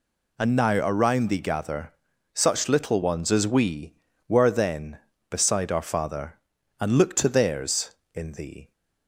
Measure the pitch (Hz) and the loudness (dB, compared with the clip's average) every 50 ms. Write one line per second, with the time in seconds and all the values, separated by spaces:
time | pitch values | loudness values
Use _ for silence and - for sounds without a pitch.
0 | _ _ _ _ _ _ _ - 110 117 123 131 120 110 104 101 71 95 101 101 | _ _ _ _ _ _ _ -2 0 2 2 4 4 4 2 2 0 0 2 2
1 | 113 117 127 127 120 101 101 90 - 92 80 78 78 - 76 73 78 - _ _ | 2 2 2 0 0 0 -2 -2 -2 -4 -4 -4 -4 -6 -8 -8 -8 -12 _ _
2 | _ _ _ _ _ _ _ - - - 98 - - - 135 147 - - 117 98 | _ _ _ _ _ _ _ 2 2 2 2 2 0 2 0 0 2 0 0 0
3 | 87 90 85 82 82 87 107 107 104 104 120 131 120 92 80 73 78 82 _ _ | 2 0 -2 -2 0 2 2 2 2 2 2 2 2 2 -2 -6 -12 -14 _ _
4 | _ _ _ _ _ - 110 120 123 120 107 117 107 90 80 76 78 76 73 - | _ _ _ _ _ 0 2 4 4 4 4 2 0 0 -2 -6 -8 -12 -14 -18
5 | _ _ _ _ _ _ - - - - 110 98 92 85 87 82 - - - 82 | _ _ _ _ _ _ -4 -2 0 0 0 0 0 0 -2 -2 -2 -2 -4 -4
6 | 78 76 76 73 73 78 - _ _ _ _ _ _ _ _ _ 104 101 117 143 | -4 -4 -6 -8 -10 -10 -14 _ _ _ _ _ _ _ _ _ -2 0 2 2
7 | - - - - - 131 123 131 117 90 73 67 67 65 - - - - _ _ | 2 2 0 -2 0 2 2 2 2 2 -2 -4 -4 -4 -4 -4 -4 -8 _ _
8 | _ _ _ 85 82 80 73 76 76 69 - 73 73 _ _ _ _ _ _ _ | _ _ _ -10 -10 -8 -10 -12 -12 -12 -14 -18 -20 _ _ _ _ _ _ _
9 | _ | _